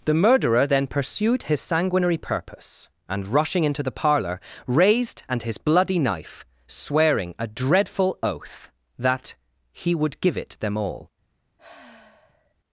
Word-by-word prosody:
The 155 - +3
murderer 165 - +5
then 140 -1 +2
pursued 215 - +1
his 150 -3 0
sanguinary 180 +1 +2
purpose, - - -7 0.2
and 95 +1 -4
rushing 155 - +2
into 145 -1 0
the 130 - -3
parlour, 130 - 0 0.3
raised 205 - +3
and 125 -2 -2
his 115 -2 -2
bloody 180 +4 +3
knife, 105 - -3 0.2
swearing 145 - +1
a 115 - -4
dreadful 185 - +1
oath, - - -6 0.3
that 130 +1 -1 0.4
"he 175 - -2
would 155 -3 -2
give 180 -4 +1
it - - -6
them 105 -1 -3
all." 105 -3 -5
150 Hz, 130 wpm, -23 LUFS, 120-180 Hz, 0.4 s, murderer